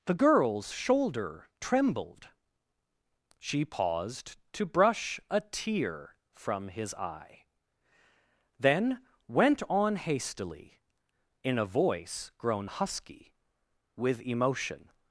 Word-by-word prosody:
The 180 - +2
girl's 175 - +5
shoulder 260 +1 0
trembled; 260 +1 0 1.1
she 145 +1 -1
paused 95 - -4 0.2
to 210 - -2
brush 195 +6 +4
a 205 - +2
tear 210 0 -4
from 100 -1 -5
his 105 +2 -7
eye, - - -10 1.1
then 230 - +4 0.3
went 280 +3 +5
on 205 +3 +3
hastily, 115 - -5 0.7
in 130 -2 +1
a 110 - +2
voice 95 - -1
grown 110 -4 -2
husky 195 - -6 0.6
with 125 +1 0
emotion. 125 +1 -1
145 Hz, 95 wpm, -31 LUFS, -, 1.1 s, girl's